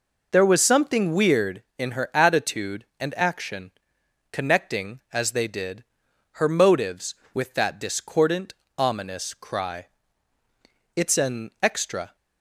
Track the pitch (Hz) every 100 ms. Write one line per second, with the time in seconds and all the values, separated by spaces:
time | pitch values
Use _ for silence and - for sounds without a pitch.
0 | _ _ _ 185 196 175 - 262 294 240
1 | 185 165 208 131 98 92 _ - 127 123
2 | 127 151 170 165 - 110 98 101 _ _
3 | 143 - 180 - - 98 92 _ _ _
4 | _ _ _ - 139 180 - 107 98 123
5 | _ 120 117 120 117 104 92 101 _ _
6 | _ _ _ - 156 165 190 165 98 92
7 | - - _ 131 135 - 104 85 107 -
8 | - - 156 175 190 - _ - 131 110
9 | 95 92 - - - 104 92 87 92 _
10 | _ _ _ _ _ _ _ _ _ -
11 | 175 - 135 120 113 _ 214 - - 98
12 | 85 _ _ _